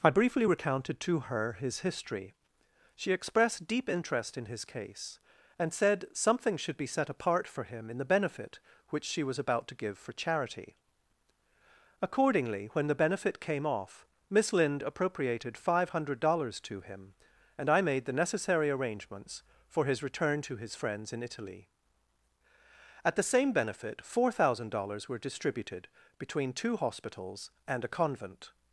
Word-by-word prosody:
I 160 Hz, -, +11 dB
briefly 225 Hz, -, +5 dB
recounted 140 Hz, -8 st, +1 dB
to 170 Hz, -3 st, +2 dB
her 120 Hz, -3 st, -3 dB
his 130 Hz, -3 st, -2 dB
history. 185 Hz, -2 st, -4 dB, 0.6 s
She 190 Hz, -, 0 dB
expressed 225 Hz, 0 st, +3 dB
deep 245 Hz, +3 st, 0 dB
interest 155 Hz, -9 st, -2 dB
in 120 Hz, -, -6 dB
his 115 Hz, -1 st, -7 dB
case, -, -, -10 dB, 0.4 s
and 170 Hz, -1 st, -1 dB
said 205 Hz, -1 st, +4 dB
something 225 Hz, -1 st, +3 dB
should 155 Hz, 0 st, -4 dB
be 145 Hz, -, -3 dB
set 150 Hz, +4 st, -1 dB
apart 175 Hz, +4 st, +1 dB
for 130 Hz, -, -7 dB
him 115 Hz, -2 st, -11 dB
in 115 Hz, -, -8 dB
the 140 Hz, -, -3 dB
benefit 190 Hz, +3 st, +1 dB, 0.3 s
which 150 Hz, -, -3 dB
she 160 Hz, -, -1 dB
was 135 Hz, 0 st, -3 dB
about 120 Hz, -4 st, 0 dB
to -, -, -11 dB
give 105 Hz, -3 st, -5 dB
for -, -, -13 dB
charity. 160 Hz, -3 st, -2 dB, 1.2 s
Accordingly, 120 Hz, -, +2 dB
when 150 Hz, -, +2 dB
the 150 Hz, 0 st, +2 dB
benefit 165 Hz, +6 st, +2 dB
came 150 Hz, -3 st, -2 dB
off, 105 Hz, -9 st, -3 dB, 0.2 s
Miss 215 Hz, +2 st, +5 dB
Lind 145 Hz, -6 st, +4 dB
appropriated 125 Hz, -11 st, -2 dB
five 175 Hz, 0 st, +3 dB
hundred 150 Hz, -7 st, -2 dB
dollars 155 Hz, -8 st, +2 dB
to 100 Hz, -2 st, -9 dB
him, 95 Hz, +1 st, -15 dB, 0.4 s
and 145 Hz, -, -5 dB
I 155 Hz, +5 st, +8 dB
made 135 Hz, -8 st, +1 dB
the 135 Hz, -, -3 dB
necessary 175 Hz, 0 st, +2 dB
arrangements 110 Hz, -7 st, -4 dB, 0.3 s
for 155 Hz, -, +1 dB
his 135 Hz, +1 st, 0 dB
return 145 Hz, +1 st, 0 dB
to 130 Hz, -, -7 dB
his 115 Hz, 0 st, -9 dB
friends 105 Hz, +1 st, -4 dB
in 120 Hz, 0 st, -6 dB
Italy. 110 Hz, -6 st, -10 dB, 1.4 s
At -, -, +4 dB
the 205 Hz, -, +3 dB
same 260 Hz, +5 st, +5 dB
benefit -, -, -2 dB
four 245 Hz, +1 st, +3 dB
thousand 120 Hz, -, +3 dB
dollars 105 Hz, 0 st, -4 dB
were -, -, -5 dB
distributed -, -, -4 dB, 0.3 s
between 135 Hz, -4 st, -3 dB
two 230 Hz, -, -1 dB
hospitals 100 Hz, -, -6 dB, 0.2 s
and 125 Hz, -2 st, -2 dB
a -, -, -5 dB
convent. 130 Hz, -, -2 dB
145 Hz, 160 wpm, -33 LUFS, 120-180 Hz, 1.4 s, I